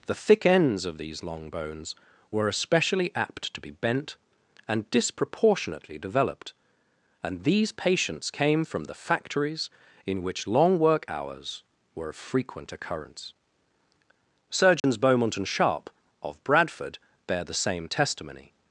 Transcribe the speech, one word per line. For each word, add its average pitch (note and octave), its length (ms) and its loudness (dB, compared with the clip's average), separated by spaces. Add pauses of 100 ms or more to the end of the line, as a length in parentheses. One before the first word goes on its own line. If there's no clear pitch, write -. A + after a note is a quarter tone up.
The G#2 60 -2
thick - 320 4
ends D3+ 400 4
of E2 120 -6
these D#2 260 -10
long D#2+ 260 -8
bones D#2 460 -8 (360)
were G#2+ 160 2
especially F3 680 0
apt - 380 -4
to - 80 -12
be D2 100 -12
bent B2 460 -2 (500)
and G#2+ 240 -2
disproportionately - 1080 0
developed, G2 540 -2 (720)
and F2 200 -6
these G3 300 2
patients - 580 -2
came D3+ 360 0
from D#2+ 200 -6
the D2 100 -12
factories D#3 760 -4 (360)
in F#2+ 180 -4
which F#2 240 -4
long D#3+ 320 4
work D#3 300 4
hours C#2 540 -10 (320)
were D#2+ 160 -8
of - 60 -16
frequent - 560 -6
occurrence." - 600 -10 (1160)
Surgeons C#3+ 480 4
Beaumont A#2+ 400 4
and G2 120 -2
Sharp, G2+ 420 0 (320)
of D2 220 -8
Bradford, C#3+ 540 2 (280)
bear F2+ 160 0
the E2 100 -10
same E2+ 360 -2
testimony. C#2 640 -4 (180)